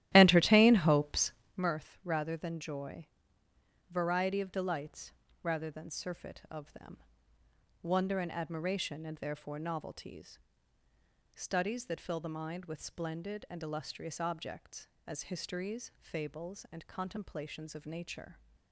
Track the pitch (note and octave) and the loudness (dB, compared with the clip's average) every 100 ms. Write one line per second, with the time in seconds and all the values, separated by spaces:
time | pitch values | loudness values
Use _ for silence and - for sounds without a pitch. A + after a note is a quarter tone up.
0 | _ G3 F#3 F3 - G#3+ A3+ A3 D#3 D3 | _ 10 12 10 10 10 10 10 8 6
1 | D3 - - - _ - F3+ D#3 - - | 4 -2 -4 -6 _ -2 -2 -2 -8 -14
2 | F3+ D#3+ D3+ D#3+ E3+ E3 D3+ C#3+ C#3 E3+ | -4 -2 -2 -4 -4 -6 -6 -6 -8 -10
3 | D#3 _ _ _ _ _ _ _ _ F3 | -16 _ _ _ _ _ _ _ _ -2
4 | E3+ F3+ F#3+ G3 F#3+ F#3+ F#3 D#3 D3+ - | 2 2 2 0 -2 -2 0 -2 -4 -14
5 | - - _ - E3+ D#3+ D#3 D3+ E3+ - | -18 -20 _ -6 -2 -2 -4 -8 -10 -8
6 | F3+ F3 - D#3+ - D#3 D3 - - - | -6 -8 -10 -14 -12 -12 -12 -16 -16 -18
7 | - _ _ _ - _ _ _ E3+ F#3 | -20 _ _ _ -20 _ _ _ 0 0
8 | F#3+ G3 F3 - D#3 E3 F3 G3 - D#3 | 2 -2 -2 -4 -6 -4 -2 -2 -4 -8
9 | D#3+ D#3 D3 D3 - D3 E3 E3 - - | -8 -6 -6 -6 -8 -6 -4 -4 -6 -12
10 | - E2+ - - _ _ _ _ _ _ | -14 -16 -18 -20 _ _ _ _ _ _
11 | _ _ _ - - F#3 F3+ A#3+ - E3 | _ _ _ -14 -2 0 0 -4 -6 -6
12 | - E3 D#3+ D#3 D#3 F3 F3 D#3 - - | -4 -4 -4 -6 -6 -8 -8 -10 -10 -6
13 | E3 D#3+ F3 G#3 - F3 D#3 D3+ - - | -6 -4 -6 -10 -10 -8 -6 -6 -6 -10
14 | D#3+ - E3+ D#3+ - E2 - - - _ | -10 -4 -4 -4 -8 -10 -14 -18 -18 _
15 | - D#3 - F3 - F3+ F#3+ A#3 - _ | -10 -10 -6 -8 -6 -6 -6 -8 -10 _
16 | - D#3+ D3+ D3+ E3+ G3 - E3 - - | -8 -6 -6 -6 -10 -10 -12 -14 -12 -8
17 | F#3 G#3+ G3 D#3+ D3+ - D#3 D3+ D3 E3 | -6 -6 -8 -8 -8 -10 -10 -10 -8 -10
18 | F3 - - - - - _ | -8 -12 -12 -18 -20 -20 _